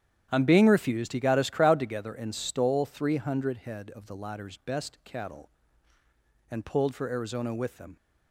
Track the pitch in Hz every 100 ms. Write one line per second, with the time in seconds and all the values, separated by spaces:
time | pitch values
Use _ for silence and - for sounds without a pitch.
0 | _ _ _ 131 131 175 220 208 - 113
1 | 117 123 131 131 131 - 156 160 120 107
2 | 107 117 110 104 - - 127 139 143 -
3 | 147 151 143 135 135 120 123 104 104 113
4 | 101 98 104 104 101 95 - 139 - _
5 | - 127 98 73 - _ _ _ _ _
6 | _ _ _ _ _ 117 - 147 139 127
7 | 127 123 113 123 120 113 123 - 85 80
8 | _ _ _